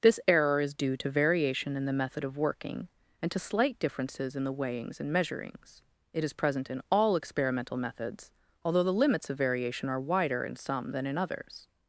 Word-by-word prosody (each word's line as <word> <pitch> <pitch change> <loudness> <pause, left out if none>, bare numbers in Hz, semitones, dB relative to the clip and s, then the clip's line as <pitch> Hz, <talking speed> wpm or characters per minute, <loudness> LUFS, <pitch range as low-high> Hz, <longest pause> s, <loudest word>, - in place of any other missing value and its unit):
This 225 -1 +8
error 150 -5 +7
is 145 -1 0
due 135 -2 -1
to 140 - -3
variation 145 -2 +3
in 135 - -2
the 135 - -1
method 135 +2 -2
of 135 +1 -5
working 150 +2 -2 0.3
and 170 - 0
to 190 - -1
slight 235 +7 +1
differences 135 -2 -3
in 135 -1 -2
the 135 - -1
weighings 125 -4 -5
and 145 - -4
measurings; 175 -3 -3 0.3
it 160 -1 -1
is 150 - -1
present 135 -3 -1
in 130 0 -5
all 205 -1 +5
experimental 130 -5 -2
methods, 120 -2 -6 0.3
although 175 +2 +4
the 185 0 +2
limits 265 - +3
of 140 - -3
variation 125 0 0
are 130 0 -1
wider 150 -4 +1
in - - -6
some 135 -2 -4
than 135 0 -3
in 140 +4 -2
others. 185 -1 -5
145 Hz, 195 wpm, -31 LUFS, 130-170 Hz, 0.3 s, This